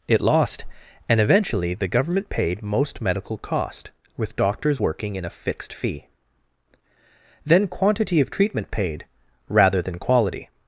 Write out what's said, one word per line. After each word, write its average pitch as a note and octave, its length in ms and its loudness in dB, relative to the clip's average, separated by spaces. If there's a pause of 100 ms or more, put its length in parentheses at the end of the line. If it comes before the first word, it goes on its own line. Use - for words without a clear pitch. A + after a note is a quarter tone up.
It A2+ 140 2
lost, B2 440 0 (420)
and A2+ 120 4
eventually G#2+ 540 2
the F#2+ 140 -2
government D3+ 420 -2
paid F#2 320 -2
most G#2+ 400 -2
medical G2 360 -2
cost, - 540 -6 (260)
with A2 180 -4
doctors A#2 460 0
working G2+ 360 -2
in F2+ 100 -6
a E2+ 40 -6
fixed - 440 -6
fee. D#2 340 -6 (1400)
Then F3+ 220 4
quantity G3 540 0
of B2+ 100 0
treatment G3 400 0
paid, D#2+ 340 -2 (440)
rather G2 320 4
than E2+ 180 -6
quality. A#2+ 500 0 (200)